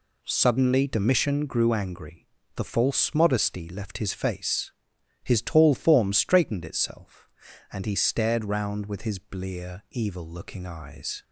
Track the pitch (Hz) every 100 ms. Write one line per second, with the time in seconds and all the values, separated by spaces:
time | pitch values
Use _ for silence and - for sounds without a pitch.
0 | _ _ - - 127 120 127 127 135 107
1 | 101 131 - 143 147 120 117 110 95 87
2 | 78 82 _ _ _ - 110 117 131 -
3 | - 151 165 120 - 92 85 92 98 -
4 | 104 - 127 98 - - - _ _ _
5 | _ _ - 117 - 156 160 135 - 143
6 | 98 98 - 185 160 98 82 - - -
7 | 90 - _ _ - - _ 101 101 98
8 | - - 110 117 107 104 104 104 101 101
9 | 110 98 _ 95 95 90 90 90 _ 127
10 | 107 90 82 85 - 95 90 80 73 71
11 | - - _